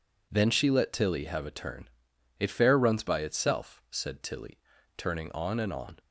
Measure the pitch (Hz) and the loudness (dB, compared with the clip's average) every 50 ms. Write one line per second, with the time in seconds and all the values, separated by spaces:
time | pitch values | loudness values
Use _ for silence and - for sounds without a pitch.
0 | _ _ _ _ _ _ - 104 104 113 - - - 139 135 131 - - - - | _ _ _ _ _ _ 2 4 4 4 4 4 2 4 4 4 2 0 0 0
1 | 110 95 85 71 71 78 87 78 73 73 - - - 78 65 67 71 - _ _ | 0 0 2 -2 -4 -4 -6 -6 -6 -8 -10 -8 -8 -8 -8 -10 -16 -20 _ _
2 | _ _ _ _ _ _ _ _ 101 98 - - 120 123 139 139 123 117 113 107 | _ _ _ _ _ _ _ _ -4 -4 2 4 6 6 6 6 6 4 4 2
3 | - - 85 78 78 76 - - - - 92 58 - - - - _ _ - - | 0 -2 -2 -2 -2 -4 -4 -2 0 0 0 0 -4 -12 -20 -20 _ _ -8 -6
4 | - 71 69 - - - - 62 55 - - _ _ _ _ _ _ _ _ - | -6 -6 -8 -8 -10 -10 -8 -8 -10 -14 -16 _ _ _ _ _ _ _ _ -6
5 | - 92 85 80 80 76 - 82 82 92 110 117 110 98 78 65 60 - - - | -4 -2 -2 -2 -6 -6 -6 -4 -4 -2 -2 -2 -2 -2 -4 -4 -6 -10 -14 -20
6 | _ _ | _ _